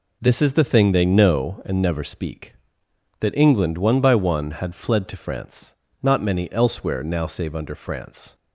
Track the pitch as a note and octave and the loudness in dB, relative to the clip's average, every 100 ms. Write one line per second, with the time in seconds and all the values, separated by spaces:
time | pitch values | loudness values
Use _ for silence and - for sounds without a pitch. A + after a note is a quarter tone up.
0 | _ _ A#2+ A#2+ D3 C#3 C#3+ A#2 G2+ F2+ | _ _ 0 2 2 2 2 4 4 4
1 | F2+ G2 G2 D2 C#2 G2+ - F#2+ F#2 D2 | 4 6 6 4 -2 -8 -4 -2 0 -2
2 | C#2+ - E2 - - _ _ _ _ _ | -6 -8 -10 -10 -20 _ _ _ _ _
3 | _ _ G#2+ - D3+ A2+ E2 E2 G#2 C3 | _ _ -4 2 4 4 0 0 0 2
4 | C3 A#2 F#2 D#2 D2 D2+ F2+ - - G#2+ | 2 2 2 -2 -4 -6 -8 -8 -2 -2
5 | F#2+ G2 - B1+ G1+ - - _ _ _ | -2 -12 -10 -10 -10 -18 -20 _ _ _
6 | C3+ C#3 G2+ F2+ F2 A2 A#2+ - E2+ C2+ | -2 0 0 -2 -4 0 0 0 -6 -4
7 | D#2 E2+ D#2+ - E2 D#2 D2+ D2 - C#2 | -4 -4 -4 -6 -6 -6 -8 -10 -10 -10
8 | - - - _ _ | -10 -18 -20 _ _